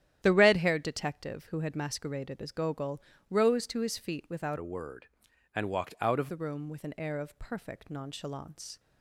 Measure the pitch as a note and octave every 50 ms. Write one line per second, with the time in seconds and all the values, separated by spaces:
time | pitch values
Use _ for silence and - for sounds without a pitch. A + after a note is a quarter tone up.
0 | _ _ _ _ - G3 F#3 F#3+ G3+ G#3+ G#3 F3+ E3 F3+ E3 D3+ D3 D#3+ D3+ -
1 | - D3 - _ - C#3+ C3 - - - - D#3+ D#3+ D#3 - D3+ D3 C#3+ - -
2 | - D3 C#3+ C#3 C3+ C3 C3+ - - C#3+ - - D#3+ D#3+ D3+ - C#3+ C#3 C#3+ D3
3 | _ - - _ _ _ F#3 G#3 A3 A#3 A#3+ A#3+ A3+ - - A#3 A3+ A3+ - -
4 | - - E3 D3 - _ E3+ D#3+ - D3 D3 - E2+ E2+ F2+ F2+ D#2+ C#2+ B1+ B1+
5 | - - _ _ _ _ _ _ _ _ _ G#2+ G#2 G2 F#2+ F#2 F2 - - _
6 | - A2+ B2 C#3 C#3 C3+ F3 D#3+ D#3+ D3+ D3 D3 D3 D3+ D#3 D3 - D3+ - -
7 | D#3+ D#3 D3+ C#3+ D3 D3 - _ - - A#3 G3 - - - - - - D#3 C#3
8 | C3+ C#3 D3 - - C#3+ C#3+ C3+ - - D3+ - - - - _ _ _ _ _